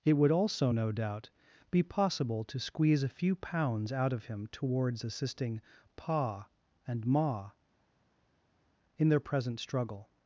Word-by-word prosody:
It 155 - +7
would 145 0 +6
also, 170 - +3
no 115 -2 +1
doubt, 105 -1 -4 0.4
be 180 - +5
possible 145 - 0
to 130 +5 -7
squeeze 155 +3 +3
a 135 - +1
few 180 +9 0
pounds 135 - -2
out 135 0 +1
of 115 -4 -4
him 105 -3 -7
towards 125 -4 -1
assisting 120 -1 -4 0.4
"pa 125 -11 -2 0.4
and 120 -2 -4
ma" 130 -7 +2 1.5
in 155 -1 +5
their 150 -2 +6
present 125 -5 -2
struggle. 110 -5 -4
130 Hz, 140 wpm, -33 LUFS, 115-150 Hz, 1.5 s, It